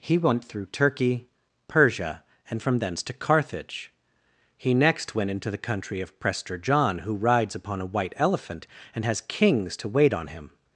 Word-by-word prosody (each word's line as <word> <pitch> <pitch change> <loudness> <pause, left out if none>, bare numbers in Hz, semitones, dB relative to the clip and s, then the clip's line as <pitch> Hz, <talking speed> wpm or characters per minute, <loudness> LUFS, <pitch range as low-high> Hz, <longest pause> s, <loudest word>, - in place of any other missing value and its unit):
He 165 - +2
went 125 -9 +2
through 105 -4 -9
Turkey, 125 +2 +1 0.4
Persia, - - +3 0.3
and 115 -1 -5
from 125 +1 +1
thence 95 -7 -3
to 130 - -7
Carthage; 155 +3 -1 0.6
he 130 -1 +1
next 145 +2 +3
went 105 -3 0
into 100 +3 -4
the 105 - -5
country 100 -4 -5
of 95 - -11
Prester 90 - -3
John, 100 -1 +2
who 105 +6 -5
rides 115 0 +2
upon 100 -2 -7
a 95 - -5
white 95 -1 -3
elephant, - - -1 0.3
and 110 - -5
has 115 -3 0
kings 120 - +2
to - - -7
wait 140 +6 +5
on 80 -2 -4
him. 75 -1 -14
110 Hz, 180 wpm, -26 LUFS, 95-130 Hz, 0.6 s, wait